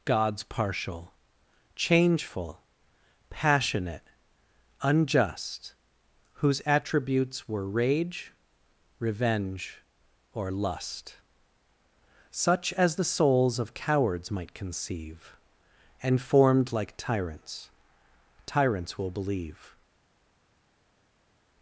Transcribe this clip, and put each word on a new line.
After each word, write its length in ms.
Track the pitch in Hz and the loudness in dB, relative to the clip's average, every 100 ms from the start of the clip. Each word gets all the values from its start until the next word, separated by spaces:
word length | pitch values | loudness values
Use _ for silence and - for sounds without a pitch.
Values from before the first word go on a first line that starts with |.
Gods 380 | - 117 110 104 | 0 2 2 -2
partial, 680 | - - 104 95 - 85 87 _ _ _ _ _ _ | -8 -4 -2 -4 -8 -10 -14 _ _ _ _ _ _
changeful, 840 | - - 170 175 165 - - 82 78 _ _ _ _ _ _ _ | -8 2 4 6 2 -2 -8 -8 -12 _ _ _ _ _ _ _
passionate, 760 | - 151 143 - 107 90 76 _ _ _ _ _ _ _ _ | -2 2 2 0 -4 -6 -10 _ _ _ _ _ _ _ _
unjust, 920 | 139 151 151 143 98 - - - - _ _ _ _ _ _ - | 2 2 4 4 2 -2 -12 -12 -16 _ _ _ _ _ _ 0
Whose 200 | 143 139 | 0 0
attributes 800 | 147 147 - 151 131 131 131 - - | 2 0 2 -2 0 0 0 -6 -6
were 220 | 107 98 | -4 -2
rage, 640 | 110 123 151 175 - - _ _ _ _ _ _ _ | 0 0 0 -2 -8 -16 _ _ _ _ _ _ _
revenge, 840 | 113 107 120 107 98 95 - - _ _ _ _ _ | -4 0 0 0 -2 -6 -10 -16 _ _ _ _ _
or 200 | 117 95 | -6 -4
lust. 680 | 95 101 78 - - - - _ _ _ _ _ _ _ _ _ _ _ | -2 -2 -4 -10 -12 -16 -20 _ _ _ _ _ _ _ _ _ _ _
Such 440 | - - 180 - | -4 0 0 0
as 220 | - 180 | 0 0
the 100 | 160 | 2
souls 520 | 175 - 147 127 127 117 | -4 2 4 6 4 0
of 160 | 110 | -6
cowards 600 | - - 151 117 87 - | -6 0 2 2 0 -4
might 200 | 98 85 | -6 -6
conceive, 840 | - 95 85 - 87 78 82 - - _ _ _ _ _ _ | -10 -10 -8 -8 -8 -8 -14 -20 -20 _ _ _ _ _ _
And 180 | 131 127 | 0 0
formed 520 | - 139 135 131 127 | 4 6 8 6 2
like 220 | 113 101 - | -2 -6 -8
tyrants; 760 | - 110 90 78 - - - _ _ _ _ _ _ _ - | -4 -2 -2 -8 -14 -16 -18 _ _ _ _ _ _ _ -4
tyrants 520 | 143 135 98 85 - | 2 2 2 -4 -6
will 120 | 95 | -6
believe. 680 | 95 95 98 80 76 - _ _ _ _ _ _ _ _ _ _ _ _ _ _ _ _ _ _ _ | -4 -4 -4 -6 -12 -20 _ _ _ _ _ _ _ _ _ _ _ _ _ _ _ _ _ _ _